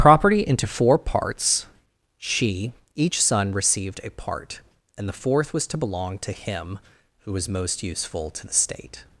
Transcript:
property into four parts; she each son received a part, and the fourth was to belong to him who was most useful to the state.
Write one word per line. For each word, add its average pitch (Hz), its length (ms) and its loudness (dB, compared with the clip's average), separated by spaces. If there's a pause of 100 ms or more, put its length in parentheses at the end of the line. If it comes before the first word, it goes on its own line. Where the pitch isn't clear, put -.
property 208 460 8
into 127 180 2
four 123 320 4
parts; - 680 -2 (500)
she 107 560 -4 (220)
each 156 260 0
son 101 300 2
received 95 520 0
a - 60 -12
part, - 500 -10 (380)
and 104 100 -6
the - 60 -6
fourth 139 400 0
was 160 140 -2
to - 100 -6
belong 92 400 -4
to - 140 -8
him 95 480 -8 (400)
who - 120 -10
was 95 160 -4
most 92 360 -4
useful 82 480 -6
to - 160 -14
the - 60 -10
state. - 520 -4 (140)